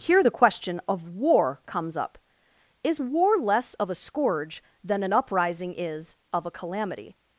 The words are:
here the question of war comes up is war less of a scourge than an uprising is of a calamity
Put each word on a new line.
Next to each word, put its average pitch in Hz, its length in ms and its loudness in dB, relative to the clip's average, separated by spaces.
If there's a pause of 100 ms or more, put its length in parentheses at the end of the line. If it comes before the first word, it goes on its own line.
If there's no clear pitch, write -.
here 370 220 4
the 262 100 4
question 190 560 2
of 175 220 -4
war 185 560 2
comes 165 320 -4
up - 200 -6 (680)
is 302 160 0
war 339 360 4
less 226 360 0
of 190 160 -4
a 180 60 -4
scourge 165 680 -2 (180)
than 202 220 -2
an 190 80 -2
uprising 180 680 0
is 160 380 -8 (160)
of 170 140 -2
a 170 60 -6
calamity 175 680 -8 (200)